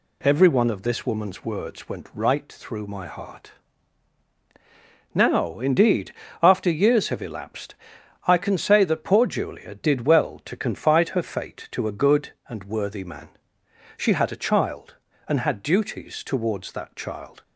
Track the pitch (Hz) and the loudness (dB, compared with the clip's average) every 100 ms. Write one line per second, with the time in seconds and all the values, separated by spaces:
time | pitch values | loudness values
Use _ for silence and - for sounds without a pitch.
0 | _ _ 139 147 180 131 120 98 117 120 | _ _ 0 6 6 6 2 0 -2 -2
1 | - 107 104 92 113 101 82 - - 95 | -2 -4 -4 -6 -6 -6 -6 -10 -12 -12
2 | - - 113 147 147 - - 107 104 101 | -10 -2 0 0 -4 -20 -10 -8 -8 -8
3 | 85 - 87 - - - _ _ _ _ | -10 -12 -14 -16 -20 -20 _ _ _ _
4 | _ _ _ _ _ _ _ _ _ _ | _ _ _ _ _ _ _ _ _ _
5 | _ 165 240 240 87 87 131 131 226 120 | _ 0 2 2 -2 -4 0 4 4 4
6 | 92 - - - 175 185 180 156 208 240 | -2 -16 -20 4 4 4 0 2 2 2
7 | - 110 92 76 73 - - - - - | 0 -6 -6 -8 -10 -16 -18 -20 -20 -20
8 | _ _ - 180 202 190 - 208 175 156 | _ _ 2 2 2 -2 4 4 4 -2
9 | - 208 233 120 85 82 - 101 156 135 | 2 2 2 -2 -6 -8 -14 -4 0 0
10 | 117 160 78 80 - - 120 107 151 160 | 4 4 4 -8 -14 -6 -4 0 2 4
11 | 170 185 - - - - - - 110 101 | 2 -2 -4 -8 -8 -14 -10 -4 -4 0
12 | 143 147 147 _ - 113 98 110 101 101 | 2 2 0 _ -12 -10 -6 -4 -4 -6
13 | 90 73 78 _ _ _ _ _ - - | -10 -12 -16 _ _ _ _ _ -20 -4
14 | - 151 120 117 - 208 107 73 - _ | 0 2 0 -2 0 0 0 -6 -16 _
15 | _ _ - 143 147 107 120 196 - 95 | _ _ -4 -2 0 -4 0 0 0 -10
16 | 76 - - 131 113 101 98 101 - - | -12 -14 -4 -2 -2 -4 -8 -10 -12 -10
17 | - 78 69 - _ | -10 -10 -14 -20 _